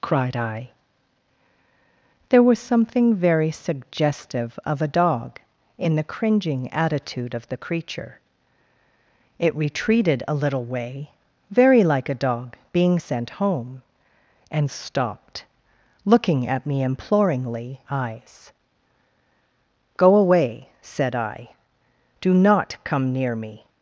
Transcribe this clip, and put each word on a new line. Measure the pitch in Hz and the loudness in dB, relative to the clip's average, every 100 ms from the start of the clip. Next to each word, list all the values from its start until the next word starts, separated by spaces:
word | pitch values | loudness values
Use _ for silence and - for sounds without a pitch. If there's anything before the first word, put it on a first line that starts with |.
cried | - 139 127 | 0 -2 0
I. | 120 117 110 123 _ _ _ _ _ _ _ _ _ _ _ _ _ _ _ _ | -4 -6 -8 -14 _ _ _ _ _ _ _ _ _ _ _ _ _ _ _ _
There | 247 | 6
was | 247 226 | 6 4
something | - 233 226 247 240 | 2 0 2 2 2
very | 208 175 160 160 | 4 4 4 0
suggestive | - - 143 - - 151 - - 127 117 - | -2 -6 -6 -8 -2 -2 -2 -6 -6 -6 -8
of | - 143 | -6 -4
a | 156 | 0
dog | 175 175 123 123 - _ _ _ - | 2 2 0 -6 -16 _ _ _ -6
in | 170 | -2
the | 156 | 0
cringing | 156 - 220 214 170 135 127 | -2 -4 0 0 0 -6 -6
attitude | 151 160 147 - - 120 | -2 -2 -2 -6 -10 -8
of | 120 - | -8 -10
the | 127 | -12
creature. | - 165 160 - - - _ _ _ _ _ _ _ _ _ _ _ _ | -6 -8 -8 -14 -14 -18 _ _ _ _ _ _ _ _ _ _ _ _
It | 170 | -2
retreated | 147 151 - - 226 180 131 - | -2 -6 -4 0 2 2 0 -2
a | |
little | 147 143 131 | -2 -2 -4
way, | 120 127 120 135 151 _ _ _ _ | -6 -8 -8 -12 -14 _ _ _ _
very | 202 262 254 | 2 6 6
like | 175 139 - | 4 2 -2
a | |
dog | 131 135 120 123 - _ | -2 -2 -2 -8 -18 _
being | 175 180 175 | 0 2 2
sent | - 123 117 | -2 -6 -6
home, | - 202 151 120 131 _ _ _ _ _ _ _ | -4 -2 -2 -6 -16 _ _ _ _ _ _ _
and | 156 143 | -2 -2
stopped, | - - 139 120 - _ - - _ _ _ _ _ | -4 -6 -4 -4 -6 _ -18 -18 _ _ _ _ _
looking | 196 240 - 143 120 | 2 2 4 0 0
at | 131 | -4
me | 151 139 | -2 -2
imploringly | 131 131 - 208 202 135 123 117 120 135 _ | -2 -4 0 2 2 0 -4 -8 -10 -16 _
eyes. | 139 123 113 _ - - _ _ _ _ _ _ _ _ _ _ _ _ _ _ - | -6 -6 -10 _ -20 -20 _ _ _ _ _ _ _ _ _ _ _ _ _ _ 4
"Go | 185 | 6
away," | 202 185 180 127 117 127 _ | 6 6 4 2 -4 -18 _
said | - - 131 | -12 -4 -2
I. | 120 110 - 123 _ _ _ _ _ _ _ | -2 -6 -8 -18 _ _ _ _ _ _ _
"Do | 185 | 2
not | 185 196 202 - - | 4 6 4 0 -12
come | - 143 131 | -6 -2 -2
near | 131 127 | -2 -4
me." | 113 110 110 _ _ | -4 -8 -16 _ _